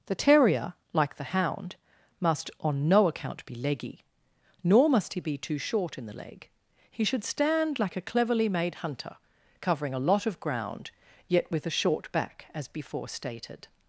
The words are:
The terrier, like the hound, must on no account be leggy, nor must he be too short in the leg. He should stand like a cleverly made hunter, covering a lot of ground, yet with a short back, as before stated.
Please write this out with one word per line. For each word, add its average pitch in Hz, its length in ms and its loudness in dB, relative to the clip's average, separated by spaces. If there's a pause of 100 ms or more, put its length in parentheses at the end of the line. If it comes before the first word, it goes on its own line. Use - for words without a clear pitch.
The 196 80 -2
terrier, 190 580 6 (200)
like 151 240 2
the 135 120 -8
hound, 180 460 -2 (440)
must 165 300 0 (100)
on 147 300 0
no 196 180 6
account - 380 -6
be - 80 -12
leggy, 123 500 -6 (600)
nor 226 260 6
must 233 240 2
he 185 60 -4
be 143 180 -4
too 147 220 -4
short 190 380 -4
in 117 100 -10
the 104 80 -12
leg. - 340 -14 (400)
He - 140 -4
should 214 200 0
stand 311 540 0
like 202 180 -2
a 190 60 -4
cleverly 226 480 0
made 175 260 -2
hunter, - 420 -8 (420)
covering 143 340 0
a 127 60 -2
lot 185 260 2
of 202 140 -4
ground, 113 520 -4 (360)
yet 175 240 2
with 156 140 -2
a 160 100 -4
short - 380 -2
back, - 400 -4
as 151 140 -6
before 135 420 -10
stated. - 580 -10 (200)